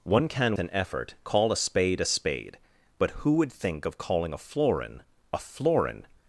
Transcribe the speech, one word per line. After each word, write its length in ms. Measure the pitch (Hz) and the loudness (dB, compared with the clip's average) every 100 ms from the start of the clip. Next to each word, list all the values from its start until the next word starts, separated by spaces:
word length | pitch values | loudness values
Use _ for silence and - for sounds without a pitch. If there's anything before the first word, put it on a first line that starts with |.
One 240 | 87 104 160 | 4 2 2
can 300 | 139 120 98 | 0 0 0
an 120 | 87 | 0
effort 420 | 95 92 65 - - | -2 -2 -4 -8 -12
call 260 | - 104 110 | 0 2 2
a 60 | 104 | 0
spade 440 | - 98 92 90 | 0 2 2 2
a 40 | |
spade, 540 | 85 - - 65 50 - _ _ _ _ | 0 -2 -2 -6 -10 -18 _ _ _ _
but 120 | 90 | -2
who 220 | - 143 | 0 0
would 180 | 156 147 | 2 0
think 320 | - 98 76 | -2 -4 -2
of 140 | 82 - | -6 -8
calling 340 | - 90 85 | -2 0 0
a 60 | 73 | -6
florin 640 | - 143 147 78 57 57 - _ _ | -6 0 2 2 -4 -12 -20 _ _
a 60 | - | -6
florin? 680 | - - 143 151 67 55 - - | -6 -2 2 4 2 -4 -16 -20